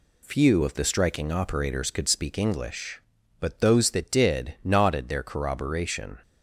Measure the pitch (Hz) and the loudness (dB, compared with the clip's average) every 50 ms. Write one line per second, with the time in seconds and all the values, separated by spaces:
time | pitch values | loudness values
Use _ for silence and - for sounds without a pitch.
0 | _ _ _ _ _ - - 139 147 139 110 85 73 69 - - 71 - - - | _ _ _ _ _ -6 2 4 6 6 6 6 4 0 0 -2 -4 -2 2 2
1 | 92 82 - - 76 76 80 90 92 - 76 73 71 69 64 65 65 - _ - | 0 0 0 -4 -4 -4 -2 -2 -2 -2 -2 -4 -2 -2 -4 -4 -6 -4 _ -4
2 | 71 - - - 76 71 - - 101 110 95 69 60 58 - - - - - - | -2 -2 -2 -2 -4 -6 -4 -2 -2 -2 -2 -2 -6 -8 -8 -10 -10 -12 -14 -16
3 | _ _ _ _ _ _ _ _ - 82 - _ - 110 117 120 113 - - 95 | _ _ _ _ _ _ _ _ -6 -6 -2 _ 4 6 6 6 4 2 0 -2
4 | 80 _ - 127 127 95 76 64 62 64 - _ - 92 98 101 104 95 80 71 | -4 _ 2 2 2 2 2 -2 -6 -10 -14 _ -2 2 4 4 4 4 2 -2
5 | 62 62 71 69 - - - 73 71 69 67 62 67 69 78 82 87 - - - | -6 -6 -6 -6 -6 -6 -6 -4 -4 -4 -4 -4 -6 -4 -4 -4 -4 -4 -6 -8
6 | 50 50 - - _ _ _ _ | -10 -12 -16 -18 _ _ _ _